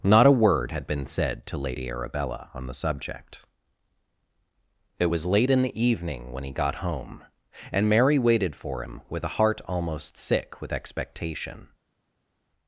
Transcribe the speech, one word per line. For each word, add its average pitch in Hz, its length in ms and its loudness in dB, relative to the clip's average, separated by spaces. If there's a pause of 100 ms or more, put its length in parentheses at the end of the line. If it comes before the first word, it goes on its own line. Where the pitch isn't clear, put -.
Not 107 220 8
a 139 60 10
word 95 400 4
had 73 160 -6
been 71 180 -2
said 62 400 0
to 80 140 -6
Lady 64 280 -4
Arabella 60 680 -6
on 64 100 -6
the 64 80 -6
subject. - 720 -4 (1600)
It 90 80 2
was 82 200 0
late 107 260 2
in 131 100 4
the 120 220 -2
evening 78 480 -2
when 67 140 -6
he 69 80 -8
got 71 240 -2
home, 62 480 -6 (480)
and 104 160 2
Mary 127 280 4
waited 117 380 2
for 65 280 -6
him 60 280 -10
with 80 160 -4
a - 120 -6
heart 107 300 2
almost 85 500 -2
sick - 440 0
with 73 120 -6
expectation. - 960 -8 (1000)